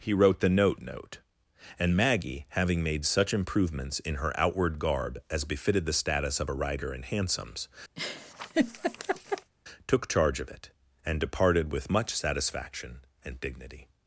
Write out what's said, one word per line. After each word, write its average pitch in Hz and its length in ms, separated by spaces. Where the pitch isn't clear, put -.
He 107 120
wrote 98 260
the 98 100
note 95 320
note; - 380
and 87 180
Maggie, 87 540
having 87 320
made 78 240
such 98 300
improvements 82 640
in 80 160
her 80 200
outward 87 440
garb 67 500
as 78 160
befitted 95 400
the 78 80
status 71 460
of 69 100
a 69 60
rider 69 420
in 64 80
hansoms, - 640
took - 220
charge 73 320
of 65 100
it - 220
and 80 140
departed 85 520
with 69 160
much 107 280
satisfaction 67 880
and 64 160
dignity. 65 480